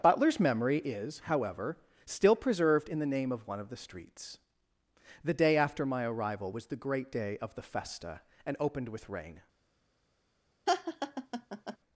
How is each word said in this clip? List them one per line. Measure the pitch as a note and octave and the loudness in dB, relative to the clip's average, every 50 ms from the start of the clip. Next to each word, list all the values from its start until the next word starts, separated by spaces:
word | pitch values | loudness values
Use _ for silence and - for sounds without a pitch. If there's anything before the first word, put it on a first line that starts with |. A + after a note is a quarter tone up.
Butler's | - E3 F3+ - C4+ D#4+ - - | 8 6 6 6 4 4 4 6
memory | F#3 C#3 A#2 A2 A#2+ B2+ C#3+ D#3 | 4 4 4 4 2 2 0 0
is, | D3 C#3+ A#2 G#2 G#2 C#3+ D#3 - - | -2 -4 -6 -6 -6 -8 -8 -12 -4
however, | - D#3+ C#3+ A2+ G2+ F2+ - G2+ C3+ E3+ _ _ _ _ _ _ | 0 0 0 0 -2 -4 -6 -6 -6 -6 _ _ _ _ _ _
still | - - - - G3 A3+ | -14 -2 4 6 6 6
preserved | A3 - C4 A3 E3+ E3+ D#3 D#3 D3 - - | 6 2 -2 2 4 4 6 6 4 2 0
in | E3 D#3 | -4 -2
the | D3+ | 0
name | C#3+ C3+ C3+ C3 B2+ | 0 0 0 0 -2
of | B2+ A2+ G#2+ | -4 -4 -4
one | - G2+ G2+ | -8 -8 -6
of | G#2 G2+ | -6 -10
the | G2+ | -12
streets. | - - - - F2+ E2 - _ - - - - _ _ _ _ _ _ _ _ _ _ _ _ _ _ - - - - | -14 -14 -16 -16 -16 -16 -16 _ -16 -16 -16 -16 _ _ _ _ _ _ _ _ _ _ _ _ _ _ -20 -20 -6 -4
The | C#3+ C#3 | -4 4
day | D3 D#3+ D#3 D#3 | 6 6 6 8
after | D3 D3 C#3+ - - C#3+ | 6 4 2 0 -2 -2
my | C3+ C3 B2+ A#2+ | 0 0 0 0
arrival | A#2 A2+ A2+ A2 G#2 G#2+ F#2+ G2+ F#2+ | -2 -2 -2 -2 -2 -2 -2 -4 -4
was | G2 A#2 - | -6 -6 -8
the | _ C#3+ | _ -10
great | A#2 - C#3 C#3 C3+ B2+ - | -8 -4 -2 -2 -2 -4 -4
day | - A#2+ G#2+ G2+ G#2 - | -4 -4 -2 -2 -4 -6
of | A2+ A2 - | -8 -10 -10
the | - | -12
festa, | - - - G#2 - - - - - E2+ D#2 F2 _ _ _ _ - | -14 -6 -6 -6 -6 -6 -14 -12 -10 -12 -12 -12 _ _ _ _ -8
and | - C#3 - | -8 -4 -2
opened | D3 C#3+ - C#3 B2 A#2 | -4 -4 -2 -4 -6 -6
with | G#2+ A2 - - | -8 -12 -10 -10
rain. | G2 F2+ D#2 E2 D#2+ F2 _ _ _ _ _ _ _ _ _ _ _ _ _ _ _ _ _ _ _ _ _ _ _ _ _ G4 F#4 F#4 - E4+ E4 _ D4 D4 - C4+ - _ - A#3+ _ _ - G#3 _ G3+ G#3+ _ _ _ _ | -10 -10 -10 -12 -18 -20 _ _ _ _ _ _ _ _ _ _ _ _ _ _ _ _ _ _ _ _ _ _ _ _ _ 0 0 0 -2 -10 -8 _ -10 -8 -8 -14 -12 _ -12 -12 _ _ -16 -14 _ -16 -16 _ _ _ _